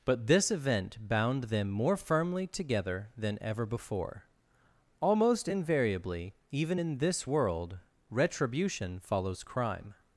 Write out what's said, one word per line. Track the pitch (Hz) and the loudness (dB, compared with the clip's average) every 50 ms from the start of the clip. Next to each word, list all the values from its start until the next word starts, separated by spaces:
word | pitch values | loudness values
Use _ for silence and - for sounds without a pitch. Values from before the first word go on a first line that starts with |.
| _ | _
But | - 127 123 113 | 2 2 2 6
this | 110 156 196 190 - | 6 6 6 6 2
event | 226 165 135 139 120 101 92 101 - 110 | 0 0 2 2 2 2 0 -4 -10 -12
bound | 110 101 113 110 113 120 131 139 123 | -4 0 2 2 4 2 2 0 0
them | 110 110 104 101 98 | 0 2 2 2 2
more | 98 104 117 160 202 | 0 0 2 2 0
firmly | - - - 160 160 165 175 180 185 190 | 0 0 0 0 2 2 0 -2 -4 -4
together | 180 - - 180 135 120 101 92 95 90 92 104 110 - | -6 -6 -8 -2 0 -2 0 0 -2 -4 -4 -6 -10 -8
than | 113 107 104 104 - | -4 -4 -4 -4 -4
ever | - 110 107 113 117 | -4 -6 -2 -2 -2
before. | 107 117 - - - 110 95 87 - - - - _ _ _ _ _ _ _ _ _ _ _ _ _ _ _ | -4 -4 -6 -4 -4 -4 -4 -4 -4 -8 -12 -18 _ _ _ _ _ _ _ _ _ _ _ _ _ _ _
Almost | - 185 214 214 220 240 240 220 - | 2 2 4 4 4 4 4 2 0
invariably, | 170 196 196 170 160 160 143 123 110 95 90 92 92 87 85 85 95 - _ _ _ | -2 -2 -2 0 2 2 4 4 2 2 0 -2 -4 -4 -4 -6 -8 -12 _ _ _
even | - 139 160 156 180 180 | -2 -2 0 0 0 0
in | 170 165 151 123 | 0 -2 0 0
this | 143 180 185 - - | 0 0 0 -2 -2
world, | 127 139 151 127 98 85 82 85 85 92 90 - _ _ _ _ _ | 0 2 2 4 2 2 0 -4 -6 -10 -14 -14 _ _ _ _ _
retribution | 107 120 151 170 - - 147 117 120 151 190 190 - - 104 90 90 92 | 0 0 0 0 2 -2 -2 0 0 0 0 -2 -2 -4 -6 -6 -6 -8
follows | - - 107 98 92 95 92 - - | -4 0 0 0 0 0 -4 -6 -10
crime. | - - 127 123 110 92 85 - 101 101 _ _ _ _ | -6 -4 -2 -2 -2 -2 -6 -8 -14 -18 _ _ _ _